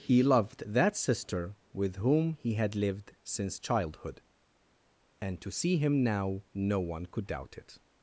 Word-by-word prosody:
He 125 -1 +6
loved 125 -6 +4
that 150 - +4
sister 100 - -1 0.2
with 95 -1 -2
whom 155 +9 +3
he 115 -2 -2
had 105 -1 0
lived 100 0 -2
since 95 -2 -3
childhood; 95 -10 -3 1.0
and 95 -2 -5
to 100 - -8
see 175 - +2
him 145 -3 +3
now 100 -3 0
no 100 0 +1
one 85 -1 -4
could 100 +2 -6
doubt - - -8
it. - - -17
105 Hz, 155 wpm, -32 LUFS, 95-125 Hz, 1.0 s, He